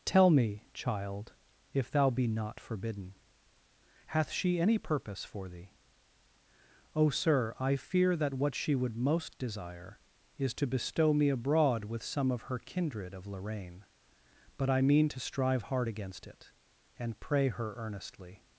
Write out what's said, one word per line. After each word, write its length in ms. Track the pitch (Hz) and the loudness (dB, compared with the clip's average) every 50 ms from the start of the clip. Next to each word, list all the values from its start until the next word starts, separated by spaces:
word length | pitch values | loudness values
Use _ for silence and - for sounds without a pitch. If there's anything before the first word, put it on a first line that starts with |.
| _ | _
Tell 240 | - - 190 190 185 | 4 6 8 8 10
me, 340 | 165 135 120 107 104 104 - - _ | 8 6 6 2 -2 -6 -12 -16 _
child, 600 | - - 127 110 101 101 101 98 101 110 - - _ _ _ _ _ _ _ - | -6 -4 -2 -2 -2 -4 -6 -6 -8 -8 -12 -16 _ _ _ _ _ _ _ -2
if 180 | 139 123 - | -2 -2 2
thou 180 | - 143 139 135 | 2 4 4 4
be 180 | 120 131 127 | 4 2 0
not 320 | 113 110 113 110 107 - - | 2 2 0 -2 -4 -6 -12
forbidden, 540 | - - 117 95 104 113 104 104 95 92 95 - _ _ _ _ _ _ _ _ _ _ _ _ _ _ _ - _ | -8 -8 -6 -4 -4 -6 -6 -6 -10 -10 -14 -18 _ _ _ _ _ _ _ _ _ _ _ _ _ _ _ -20 _
hath 240 | - - 156 151 - | -4 -2 -2 -2 0
she 280 | - - - 180 180 170 | -4 0 0 0 2 4
any 200 | 165 208 226 208 | 4 4 2 2
purpose 440 | - - 156 135 - - 98 - - | 0 -2 -2 -2 -2 -6 -10 -10 -10
for 240 | - - 101 95 | -8 -8 -8 -8
thee?" 260 | 92 90 87 87 92 _ _ _ _ _ _ _ _ _ _ _ _ _ _ _ _ _ _ _ _ - - _ _ _ | -8 -10 -12 -14 -16 _ _ _ _ _ _ _ _ _ _ _ _ _ _ _ _ _ _ _ _ -20 -20 _ _ _
"O 160 | 156 156 151 | 2 4 4
sir, 420 | - - - 160 151 135 117 110 113 - | 2 0 0 2 2 2 2 -2 -4 -4
I 160 | 131 135 139 | -2 0 0
fear 400 | 135 - - - 180 180 185 180 | -2 -2 0 2 2 2 2 2
that 180 | 156 151 143 135 | 0 -2 -2 0
what 220 | 127 139 147 - | 0 -2 -2 -2
she 180 | - - - 143 | -2 0 0 0
would 240 | 127 123 120 110 | 2 0 -2 -2
most 400 | 113 123 139 156 170 - - - | 0 0 2 2 0 -2 -8 -10
desire 640 | _ 127 120 101 104 90 87 87 87 90 92 104 _ _ _ _ _ _ _ _ - | _ -8 -6 -6 -6 -8 -8 -10 -10 -14 -16 -16 _ _ _ _ _ _ _ _ -4
is 160 | 139 131 - | -4 -4 0
to 120 | - 147 | -2 -2
bestow 460 | 123 131 123 - - - - 160 156 151 | 0 0 -4 -4 -4 0 2 2 4 4
me 160 | 147 147 143 | 4 4 2
abroad 560 | 139 120 117 139 151 160 156 139 120 113 104 | 2 0 0 0 2 4 4 4 2 0 -4
with 160 | 104 117 117 | -6 -6 -8
some 300 | - - - 143 135 131 | -8 -6 -4 0 0 0
of 180 | 127 117 - - | 0 -2 -4 -6
her 80 | 131 | -6
kindred 560 | 120 - - - 185 180 156 117 110 92 92 98 | -6 -6 -6 -4 -2 -2 -2 -2 -6 -8 -8 -10
of 140 | 95 92 | -10 -8
Lorraine. 580 | 101 101 95 95 104 110 104 92 87 87 92 104 _ _ _ _ _ _ _ _ _ _ _ - - _ | -8 -8 -6 -4 -6 -6 -6 -8 -10 -12 -16 -20 _ _ _ _ _ _ _ _ _ _ _ -20 -20 _
But 140 | - 131 127 | -4 0 0
I 100 | 131 131 | 2 4
mean 260 | 135 135 143 151 151 151 | 6 6 6 6 4 4
to 100 | - 127 | 0 -6
strive 440 | - - - - 131 131 131 123 101 | -10 -6 -4 -2 0 0 0 0 -2
hard 240 | - 135 127 123 | -2 -2 -2 -2
against 400 | 117 104 107 101 92 - - - | -2 -4 -6 -8 -8 -10 -12 -16
it, 240 | 98 - _ - - _ _ _ _ _ _ _ _ _ | -16 -18 _ -20 -20 _ _ _ _ _ _ _ _ _
and 220 | - 120 117 110 _ | -6 -6 -6 -6 _
pray 300 | - - 147 139 139 131 | -4 0 2 2 2 2
her 240 | 104 - 117 107 101 | 0 -2 -4 -4 -4
earnestly. 680 | 120 113 110 104 98 - - - - 95 90 92 - _ _ _ | -6 -6 -6 -6 -8 -10 -12 -14 -14 -16 -16 -16 -18 _ _ _